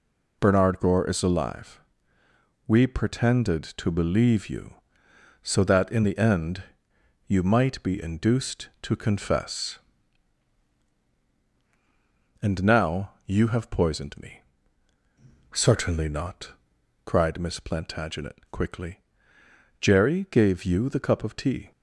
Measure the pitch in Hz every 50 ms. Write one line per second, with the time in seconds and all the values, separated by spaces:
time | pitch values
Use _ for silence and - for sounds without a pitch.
0 | _ _ _ _ _ _ _ _ - 101 98 98 95 92 90 - - 90 90 92
1 | - - 92 - - 90 90 82 69 57 50 - - - - _ _ _ _ _
2 | _ _ _ _ _ _ _ _ _ _ _ _ _ - 110 117 131 127 _ -
3 | 113 101 - - 120 117 123 123 117 107 85 78 69 - - - - 98 82 87
4 | 85 85 90 110 120 120 117 98 - - 65 53 50 53 - _ _ _ _ _
5 | _ _ _ _ _ _ _ _ _ - - 110 95 90 98 92 92 - 110 113
6 | 107 101 90 - 107 113 104 85 80 82 90 - - - _ _ _ _ _ _
7 | _ _ _ _ _ _ 101 95 87 92 107 120 127 135 - - - 95 92 -
8 | - 82 82 80 - 110 120 131 - - - - - - _ _ - - 117 -
9 | - 110 101 98 - - 82 - - - - - - - - - _ _ _ _
10 | _ _ _ _ _ _ _ _ _ _ _ _ _ _ _ _ _ _ _ _
11 | _ _ _ _ _ _ _ _ _ _ _ _ _ _ _ _ _ _ _ _
12 | _ _ _ _ _ _ _ _ - 104 95 87 92 104 113 113 95 80 85 95
13 | 98 - _ _ _ - 95 104 113 113 110 117 110 _ - - 90 80 76 -
14 | 71 71 - - - - - - _ _ _ _ _ _ _ _ _ _ _ _
15 | _ _ _ _ _ - _ _ _ _ - - - - 113 - - - 82 80
16 | 80 78 73 73 87 90 - _ - - - _ _ _ _ _ _ _ _ _
17 | _ - - 92 82 80 80 - 87 82 - - _ - 82 80 80 - - -
18 | 78 80 - 78 73 - - _ _ _ - - 87 - - - 90 85 87 _
19 | _ _ _ _ _ _ _ _ _ _ _ _ _ _ _ _ - 98 101 95
20 | 104 135 170 190 196 _ - 123 107 98 92 87 - 92 87 92 120 135 - 135
21 | - - 113 - - 110 - - - 135 123 - - - _ _